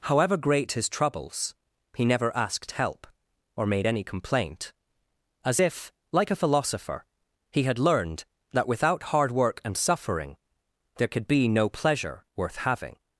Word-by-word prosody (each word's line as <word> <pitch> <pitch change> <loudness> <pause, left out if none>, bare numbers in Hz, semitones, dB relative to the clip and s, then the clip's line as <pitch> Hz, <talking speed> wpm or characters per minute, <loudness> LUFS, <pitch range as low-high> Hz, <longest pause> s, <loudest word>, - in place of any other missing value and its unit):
However 160 +7 +4
great 145 -4 +2
his 115 -4 0
troubles 150 -1 -2 0.4
he 120 - +1
never 120 -1 +2
asked - - -2
help - - -3 0.5
or 110 - -1
made 100 +1 +1
any 115 -3 +1
complaint, 95 -3 -3 0.7
as 130 +7 +2
if, 180 -3 +1 0.2
like 185 +5 +3
a 200 - +2
philosopher, 145 -6 0 0.5
he 140 - +2
had 130 -2 0
learned 95 - +2 0.3
that - - +1
without 155 +9 +2
hard 145 -4 +2
work 125 -2 +1
and 100 -5 -4
suffering 80 - 0 0.6
there - - +2
could 115 -3 -4
be 140 -4 +4
no 110 -1 +3
pleasure 155 -4 -1
worth - - -4
having. - - -2
130 Hz, 150 wpm, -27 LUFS, 110-150 Hz, 0.7 s, However